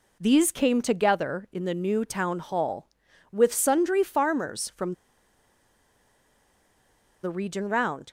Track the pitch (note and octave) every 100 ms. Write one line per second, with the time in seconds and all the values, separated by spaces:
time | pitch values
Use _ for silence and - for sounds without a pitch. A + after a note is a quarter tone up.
0 | _ _ F#3+ C#4+ E4+ - C4+ A#3+ A#3+ F#3+
1 | G3+ G3 C#3+ E3+ G3 F3+ F3+ F3 F#3 G#3+
2 | A3 G3+ F3+ F3 D#3+ F3+ C#3+ G2 _ _
3 | _ _ _ G3+ A#3 - C#4 D4 F4 F#4+
4 | F#4+ D4 D4 D4+ F3 - - - F3+ F3+
5 | _ _ _ _ _ _ _ _ _ _
6 | _ _ _ _ _ _ _ _ _ _
7 | _ _ F3+ F3 G3 F#3+ G3+ A3+ A3+ C#3+
8 | -